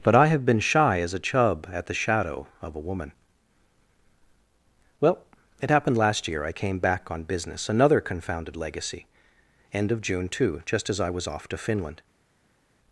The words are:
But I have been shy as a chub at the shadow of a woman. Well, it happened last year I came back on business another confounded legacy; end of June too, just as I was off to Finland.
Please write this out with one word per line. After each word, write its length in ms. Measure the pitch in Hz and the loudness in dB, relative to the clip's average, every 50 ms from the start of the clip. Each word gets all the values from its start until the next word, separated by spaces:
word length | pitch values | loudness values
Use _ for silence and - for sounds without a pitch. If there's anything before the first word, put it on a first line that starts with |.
| - | 6
But 120 | 110 107 | 8 8
I 120 | 123 147 | 8 8
have 180 | 156 160 143 127 | 6 4 2 4
been 140 | 123 117 107 | 4 2 4
shy 400 | - - - 156 156 131 98 87 | 2 2 2 4 4 4 2 0
as 140 | 87 85 95 | 0 -2 -4
a 60 | 90 | -6
chub 480 | - - - 131 120 110 87 78 78 - | -6 -2 2 2 4 4 2 -2 -6 -8
at 140 | 87 87 - | -8 -8 -6
the 80 | - - | -6 -6
shadow 540 | - - - 110 110 95 80 69 67 69 - _ _ | -4 0 0 0 0 0 -2 -6 -8 -10 -14 _ _
of 140 | - 80 78 | -14 -10 -10
a 100 | 76 78 | -8 -8
woman. 260 | 87 95 92 78 71 _ _ _ _ _ _ _ _ _ _ _ _ _ _ _ _ _ _ _ _ _ _ _ _ _ _ _ _ _ _ _ _ _ _ _ _ _ _ | -6 -6 -6 -8 -10 _ _ _ _ _ _ _ _ _ _ _ _ _ _ _ _ _ _ _ _ _ _ _ _ _ _ _ _ _ _ _ _ _ _ _ _ _ _
Well, 200 | 143 160 185 - - _ _ _ _ _ _ _ | 2 2 2 2 -8 _ _ _ _ _ _ _
it 100 | - 131 | 0 2
happened 280 | 151 143 - 151 123 | 2 2 4 2 2
last 300 | 113 110 107 107 - - | 4 4 2 2 0 -4
year 160 | - 80 76 73 | -4 -6 -4 -4
I 80 | 80 | -6
came 280 | - - - 98 95 92 | -6 -4 -4 -4 -2 0
back 320 | 87 92 92 90 - - | 2 0 0 0 -4 -10
on 120 | 85 82 82 | -10 -10 -6
business 460 | - 95 85 80 82 76 - - - | -6 -6 -6 -6 -8 -10 -10 -4 -2
another 320 | 107 113 135 147 156 110 | 2 4 4 6 4 2
confounded 540 | - - 101 85 - - 87 82 80 80 78 | 2 -2 -8 -6 -6 -6 -6 -6 -8 -10 -10
legacy; 500 | 80 80 78 78 82 - - - 85 - _ _ _ _ _ _ _ _ _ _ _ _ _ | -8 -8 -8 -8 -8 -10 -10 -10 -12 -16 _ _ _ _ _ _ _ _ _ _ _ _ _
end 200 | - 101 104 101 | -2 -2 0 0
of 100 | 117 110 | 0 -2
June 260 | 101 - 95 90 92 | -2 -4 -2 -2 -2
too, 340 | 90 - - 139 101 76 71 - | -4 -2 0 0 0 0 -4 -4
just 240 | - - 107 - - | -4 -4 -2 -2 -2
as 100 | 104 90 | -2 -2
I 120 | 95 87 | -2 -2
was 160 | 87 90 87 | -2 -4 -6
off 200 | - 76 - - - | -6 -8 -10 -10 -10
to 80 | 98 | -10
Finland. 440 | 90 - - 110 101 87 76 85 - _ _ _ _ _ _ _ _ _ _ _ _ _ _ _ _ _ _ | -6 -4 -2 -2 -2 -4 -6 -12 -14 _ _ _ _ _ _ _ _ _ _ _ _ _ _ _ _ _ _